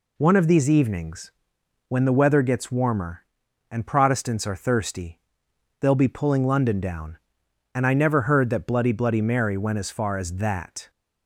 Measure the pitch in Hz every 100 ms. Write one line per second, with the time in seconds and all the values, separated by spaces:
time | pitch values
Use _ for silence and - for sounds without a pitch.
0 | _ _ 151 196 160 170 131 156 120 92
1 | 80 82 - _ _ _ _ _ _ 127
2 | 131 127 143 147 131 120 - 123 123 107
3 | 87 85 _ _ _ _ _ 117 104 147
4 | 135 131 - 110 107 95 - 120 95 -
5 | 85 - _ _ _ _ _ _ 139 135
6 | 131 - 147 135 131 135 123 101 92 82
7 | 78 80 _ _ _ _ _ 131 127 135
8 | 151 151 117 143 123 113 80 120 120 104
9 | 120 110 110 123 110 98 107 107 92 -
10 | 104 98 90 90 107 92 - - - _
11 | _ _